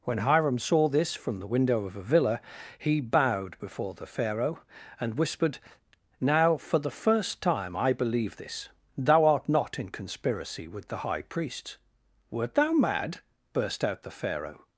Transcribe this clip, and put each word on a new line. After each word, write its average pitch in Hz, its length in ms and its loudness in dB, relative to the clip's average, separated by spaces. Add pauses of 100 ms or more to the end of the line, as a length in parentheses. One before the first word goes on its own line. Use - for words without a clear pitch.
When 117 160 -2
Hiram 139 380 2
saw 156 320 2
this 151 240 0
from 101 260 -6
the 95 80 -8
window 123 380 2
of 95 100 -10
a 101 60 -8
villa, 117 400 2 (380)
he 151 220 0
bowed 117 580 0
before 98 340 -8
the - 140 -12
pharaoh 120 540 -2 (380)
and 117 180 -4
whispered, 156 420 0 (600)
"Now 156 380 4
for - 220 0
the 143 100 -2
first - 520 0
time 98 340 0
I 123 180 2
believe 117 440 -2
this - 320 -14 (280)
thou 151 280 4
art 147 220 4
not 147 300 0
in 107 120 -6
conspiracy 95 760 -6
with 95 200 -12
the 113 100 -8
high 87 240 -4
priests." - 560 -8 (540)
"Wert 117 240 -4
thou 302 160 4
mad?" 165 480 0 (320)
burst 110 320 -2
out 101 200 -2
the - 80 -12
pharaoh. 76 520 -6 (140)